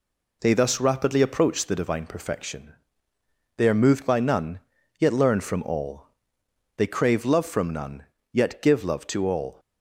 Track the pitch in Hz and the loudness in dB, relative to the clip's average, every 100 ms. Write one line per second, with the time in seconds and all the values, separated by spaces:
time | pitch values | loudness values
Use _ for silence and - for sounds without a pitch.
0 | _ _ _ _ 117 113 127 - 131 131 | _ _ _ _ 2 4 2 2 0 0
1 | 135 135 131 - 165 - - 92 85 80 | 0 2 2 2 0 0 -4 -4 -2 -6
2 | 80 - - - - 69 73 - _ _ | -6 -10 -8 -8 -10 -14 -18 -20 _ _
3 | _ _ _ _ _ - 117 107 127 135 | _ _ _ _ _ 0 2 4 4 4
4 | - 120 127 113 80 90 _ _ _ _ | 0 0 0 -2 -4 -12 _ _ _ _
5 | 156 120 135 104 - 92 - 80 71 69 | 0 2 2 2 -2 -6 -4 -6 -6 -12
6 | _ _ _ _ _ _ _ - 104 - | _ _ _ _ _ _ _ -4 -2 2
7 | 127 117 120 160 160 107 85 78 69 69 | 2 2 2 0 0 -4 -2 -6 -10 -14
8 | - _ _ 117 117 - 147 139 90 73 | -18 _ _ 0 0 2 2 2 0 -6
9 | - 104 95 87 65 - _ _ | -4 -4 -2 -2 -6 -14 _ _